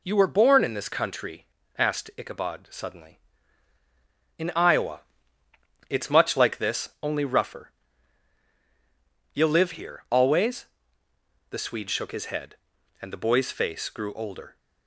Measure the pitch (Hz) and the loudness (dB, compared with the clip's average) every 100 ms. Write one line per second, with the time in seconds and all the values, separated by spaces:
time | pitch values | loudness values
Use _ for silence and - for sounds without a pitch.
0 | 180 208 185 185 247 269 143 107 - - | 0 2 4 4 6 6 4 -2 -6 -4
1 | 107 - 95 82 _ _ _ - 117 - | -6 -6 -10 -12 _ _ _ -2 -2 -2
2 | - - - 98 90 82 95 - 92 87 | -12 -14 -12 -6 -6 -8 -14 -10 -10 -10
3 | 80 _ _ _ _ _ _ _ _ _ | -20 _ _ _ _ _ _ _ _ _
4 | _ _ _ - 165 165 175 147 90 73 | _ _ _ -8 -4 2 4 4 0 -8
5 | _ _ _ _ _ _ _ _ _ 135 | _ _ _ _ _ _ _ _ _ -6
6 | - 151 165 139 120 - 107 120 - _ | 2 4 4 2 2 2 -4 -2 -10 _
7 | 147 151 143 123 - - - _ _ _ | -4 -2 2 0 0 -10 -18 _ _ _
8 | _ _ _ _ _ _ _ _ _ _ | _ _ _ _ _ _ _ _ _ _
9 | _ _ _ 139 156 160 180 - 80 73 | _ _ _ 0 4 4 2 -2 -14 -14
10 | _ 127 131 156 226 247 - _ _ _ | _ 4 4 4 0 -4 -16 _ _ _
11 | _ _ _ _ _ 117 - 113 98 - | _ _ _ _ _ -10 -6 -8 -6 -6
12 | 107 110 - 90 71 - _ _ _ _ | -6 -8 -6 -8 -8 -20 _ _ _ _
13 | 101 95 113 123 127 - 92 82 - - | -12 -4 2 2 2 -2 -4 -4 -10 -6
14 | 104 104 110 90 73 _ _ _ | -6 -6 -8 -8 -14 _ _ _